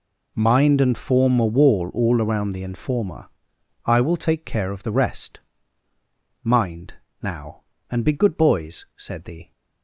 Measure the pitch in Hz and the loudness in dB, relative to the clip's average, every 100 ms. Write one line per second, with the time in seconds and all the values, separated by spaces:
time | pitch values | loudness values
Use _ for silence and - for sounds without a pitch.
0 | _ _ _ - 110 127 147 139 131 117 | _ _ _ -2 2 4 4 4 2 0
1 | - 127 131 127 113 117 147 101 87 - | 0 2 4 4 2 4 4 4 -2 0
2 | 120 120 110 107 101 92 95 92 - 123 | 2 2 2 0 -2 -4 -8 -8 -4 -4
3 | 101 82 - _ _ _ _ _ - 120 | -4 -8 -16 _ _ _ _ _ 0 2
4 | 135 170 - 160 - 110 95 98 117 113 | 2 0 0 -2 -2 -2 -2 -4 -2 0
5 | 120 - - - _ _ _ _ _ _ | -2 -4 -12 -14 _ _ _ _ _ _
6 | _ _ _ _ 113 120 95 82 90 - | _ _ _ _ 0 0 0 -6 -14 -18
7 | _ _ 101 80 73 - _ _ _ 120 | _ _ -8 -8 -12 -16 _ _ _ -2
8 | 117 147 202 156 160 95 78 - - - | 0 2 0 4 2 2 -2 -12 -14 -12
9 | - 85 85 82 - _ _ _ | -10 -8 -10 -14 -18 _ _ _